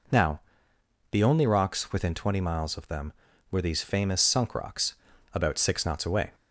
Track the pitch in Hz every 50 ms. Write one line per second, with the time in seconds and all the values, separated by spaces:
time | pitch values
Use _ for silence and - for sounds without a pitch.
0 | _ - 139 120 90 78 73 - _ _ _ _ _ _ _ _ _ _ _ _
1 | _ _ - 104 104 120 151 160 151 117 104 98 95 95 - - - - - 92
2 | - 87 85 - - 104 98 95 92 85 82 80 78 78 - - - _ 80 73
3 | 73 76 - _ _ _ _ _ _ _ - 95 87 85 80 - - - - 98
4 | 101 98 95 92 - - - 127 120 - - - - 98 - - - - - _
5 | _ - - _ _ _ - 87 85 78 69 - - - 90 - - 85 78 76
6 | - 85 92 104 - - - _ _ _